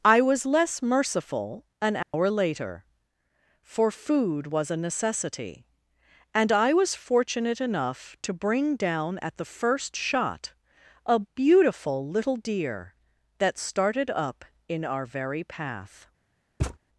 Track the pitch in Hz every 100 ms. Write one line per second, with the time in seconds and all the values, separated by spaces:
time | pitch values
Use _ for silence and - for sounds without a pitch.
0 | 214 226 262 269 269 302 339 - 240 262
1 | 277 175 - 127 104 190 _ _ 214 202
2 | - 156 190 208 180 147 107 87 _ _
3 | _ _ _ _ _ _ _ - 220 -
4 | - 294 214 147 147 156 151 165 170 -
5 | 220 220 156 - 107 76 _ _ _ _
6 | _ _ _ 220 220 208 240 330 381 -
7 | - 240 240 247 233 233 254 180 127 131
8 | - - - 175 202 247 294 277 185 160
9 | 156 185 165 - 165 - 233 269 - -
10 | - 262 175 87 - _ _ _ - _
11 | - 233 202 - 269 370 311 - 151 135
12 | 139 196 247 254 220 202 143 101 87 _
13 | _ _ _ _ 190 - - - 196 233
14 | 277 - 143 - - _ - 165 156 135
15 | 127 135 131 151 175 - 147 110 95 -
16 | - _ _ _ _ _ - - _